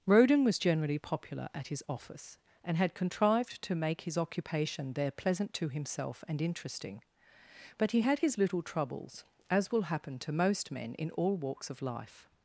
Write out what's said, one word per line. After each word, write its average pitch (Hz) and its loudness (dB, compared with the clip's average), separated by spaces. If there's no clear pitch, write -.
Roden 247 8
was 240 4
generally 156 2
popular 139 -4
at 139 -8
his 143 -6
office, - -10
and 170 -2
had 180 2
contrived 214 2
to - -2
make 160 -2
his 160 -4
occupation 151 -2
there 143 -2
pleasant 185 -2
to 160 -2
himself 139 -6
and 151 -4
interesting; 170 -6
but 214 2
he 233 6
had 269 4
his 294 2
little 190 2
troubles, - -6
as 190 2
will 226 2
happen 151 -6
to - -6
most 180 0
men 123 -6
in 156 -4
all 190 0
walks 139 -6
of 139 -8
life. 117 -8